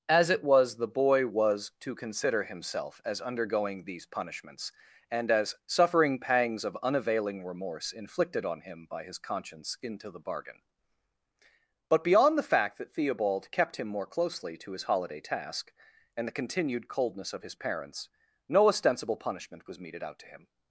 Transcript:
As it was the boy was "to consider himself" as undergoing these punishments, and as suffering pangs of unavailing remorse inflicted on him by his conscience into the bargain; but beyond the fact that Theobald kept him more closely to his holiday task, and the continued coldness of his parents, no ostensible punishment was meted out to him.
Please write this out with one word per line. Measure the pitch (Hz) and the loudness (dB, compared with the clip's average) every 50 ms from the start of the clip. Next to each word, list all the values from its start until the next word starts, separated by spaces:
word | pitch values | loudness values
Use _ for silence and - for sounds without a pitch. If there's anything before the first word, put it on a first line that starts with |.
| _ - | _ 6
As | 160 170 175 160 | 6 6 6 6
it | 190 - 143 | 2 0 6
was | 143 135 131 131 120 110 | 8 8 8 8 6 0
the | 113 117 | -4 -4
boy | 107 110 131 135 135 135 135 131 | -2 0 2 4 6 6 6 4
was | 117 98 107 107 107 104 104 104 - _ _ | 2 2 2 4 4 2 0 -4 -12 _ _
"to | - 135 117 | -10 -10 -8
consider | - 127 110 104 - - 139 117 107 95 | -8 -8 -8 -6 -2 0 0 0 0 -2
himself" | - 104 87 80 - - 90 69 73 - - _ | -4 -8 -12 -10 -6 -6 -6 -6 -8 -12 -10 _
as | 117 104 98 | -8 -6 -6
undergoing | - 123 123 117 117 104 107 104 104 101 98 95 82 | -6 -6 -4 -4 -2 0 0 0 0 -2 -4 -8 -10
these | 95 90 82 - | -10 -10 -12 -12
punishments, | _ - 107 92 85 78 - - 76 69 69 - - _ _ - - - - _ _ | _ -8 -8 -6 -6 -10 -12 -14 -16 -16 -12 -12 -12 _ _ -20 -20 -20 -20 _ _
and | 120 117 117 113 | -4 -4 2 4
as | 113 107 107 101 - _ _ | 2 2 2 0 -6 _ _
suffering | - - - 175 175 175 165 156 143 135 123 | -2 4 6 6 6 8 4 4 4 2 -2
pangs | - - 127 123 120 117 113 104 104 | 0 2 4 4 4 2 0 -2 -4
of | 101 87 - - | -4 -4 -2 -2
unavailing | 127 143 139 113 117 113 113 104 101 98 95 90 | 0 0 2 2 2 2 2 2 0 -4 -4 -8
remorse | 90 90 90 95 92 80 76 - - - | -8 -8 -6 -6 -6 -6 -6 -8 -10 -10
inflicted | 110 104 - - - 170 175 170 120 95 | -10 -14 -8 -2 -2 -2 0 0 -4 -2
on | 92 82 76 | -2 -4 -4
him | 73 95 85 82 82 | -8 -14 -14 -14 -12
by | _ 82 82 80 | _ -10 -10 -8
his | 90 92 | -10 -12
conscience | - - - 110 95 87 - 85 78 76 - - _ - | -12 -6 -4 -6 -4 -4 -8 -16 -12 -10 -10 -10 _ -8
into | 120 107 101 - 104 | -10 -8 -8 -12 -14
the | 85 82 | -14 -10
bargain; | 78 95 85 73 67 62 - _ _ _ _ _ _ _ _ _ _ _ _ _ _ _ _ _ _ _ _ _ _ _ _ _ _ | -8 -6 -6 -6 -8 -12 -20 _ _ _ _ _ _ _ _ _ _ _ _ _ _ _ _ _ _ _ _ _ _ _ _ _ _
but | _ 160 160 160 | _ 2 2 4
beyond | 175 180 214 254 302 320 | 6 6 8 8 6 4
the | 302 - - | 2 0 2
fact | - 123 104 98 - - | 2 2 2 0 -4 -10
that | 123 - _ | -12 -8 _
Theobald | - 151 139 120 104 107 101 98 98 - - | -2 -2 -2 0 0 0 0 0 -2 -4 -4
kept | - - 170 - - | 0 0 0 0 -2
him | - 123 | -8 -6
more | 107 104 101 95 | -4 -4 -6 -6
closely | - - 165 175 170 - - - 87 82 | -4 -2 -2 -2 -2 -4 -8 -8 -10 -10
to | 82 - 104 | -10 -10 -10
his | 95 90 - | -10 -8 0
holiday | - 107 92 90 80 76 78 | 0 0 0 0 -2 -8 -12
task, | 78 - 143 98 76 76 - - - - _ _ - - _ _ _ _ _ | -6 -6 -6 -6 -4 -6 -8 -8 -10 -10 _ _ -20 -20 _ _ _ _ _
and | 117 117 | -6 -6
the | 117 - | -4 -4
continued | - 131 117 - 185 170 139 123 120 107 | -6 -6 -4 -2 -2 -2 -2 -2 -4 -6
coldness | - - - 127 117 92 95 95 - | -6 -4 -2 -2 -2 -4 -8 -10 -10
of | - 92 - | -10 -10 -10
his | 92 - | -12 -14
parents, | _ - 123 92 80 71 73 - - - _ _ _ _ _ _ _ _ - | _ -6 -4 -4 -4 -6 -10 -12 -14 -16 _ _ _ _ _ _ _ _ 2
no | 143 190 214 | 4 6 6
ostensible | 214 190 - - 143 123 - - 110 107 | 6 4 4 2 2 2 2 -2 -4 -4
punishment | - - 123 101 87 - - 87 82 - | -2 -2 -4 -4 -4 -10 -14 -16 -18 -14
was | - 92 82 | -16 -14 -12
meted | 90 82 80 85 | -12 -12 -8 -8
out | 82 76 76 - | -8 -8 -10 -12
to | - | -18
him. | - 73 71 85 _ _ _ _ _ | -20 -20 -20 -20 _ _ _ _ _